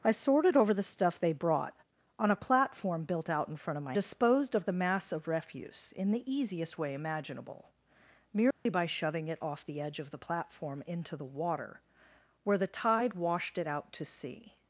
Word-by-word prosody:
I 220 - +6
sorted 280 - +5
over 215 -5 +7
the 200 - 0
stuff 180 -3 0
they 170 -2 +3
brought, 160 +1 0 0.4
on 210 -1 +4
a - - +5
platform 205 -9 +2
built 165 0 -3
out 150 -2 +1
in - - -8
front 155 0 -5
of 145 - -6
my 130 - -6
disposed 240 +6 +3
of 205 -6 +2
the 195 - 0
mass 185 +1 0
of 155 +1 -5
refuse 160 0 -5
in 195 +2 +1
the 235 +2 -1
easiest 185 - -3
way 145 -3 -2
imaginable, 155 0 -7 0.6
merely 235 +2 +3
by 175 -2 +2
shoving 160 0 -2
it 165 -1 -4
off 150 -2 -6
the 150 -2 -7
edge 150 +1 -6
of 150 -3 -8
the - - -12
platform 155 -4 -6
into 170 -1 -6
the 150 -2 -10
water, 155 +3 -4 0.6
where 205 0 +4
the 195 0 +1
tide 225 +3 +2
washed 175 0 -1
it 170 - -2
out 145 -1 -5
to - - -7
sea. - - -13
170 Hz, 195 wpm, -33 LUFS, 155-210 Hz, 0.6 s, over